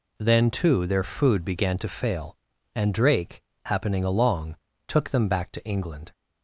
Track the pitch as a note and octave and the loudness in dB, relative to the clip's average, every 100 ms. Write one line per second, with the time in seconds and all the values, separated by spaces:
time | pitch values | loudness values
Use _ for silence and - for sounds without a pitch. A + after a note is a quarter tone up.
0 | _ _ A2 A#2 A#2 - E3+ A2 F2+ F#2+ | _ _ 2 4 4 2 2 2 2 0
1 | F#2 - C#3 G2+ F2 F2+ F#2+ F#2 G2+ - | -2 0 2 2 -2 -2 0 0 -4 -4
2 | A#2+ F2 D2 - _ _ _ A#2 G#2 G2+ | -4 -4 -6 -14 _ _ _ -2 -2 2
3 | C3 A2+ E2+ - _ _ - G2 G#2+ F#2+ | 2 2 -2 -14 _ _ -4 -2 0 0
4 | F#2+ G2 B2 E2+ D#2 D#2 _ _ - D3+ | 0 2 2 0 -6 -12 _ _ -2 -2
5 | - B2+ G#2 F#2 F2+ - A2 G2 E2 D2+ | 0 0 0 0 -4 -10 -4 -4 -4 -8
6 | D#2 _ _ _ | -14 _ _ _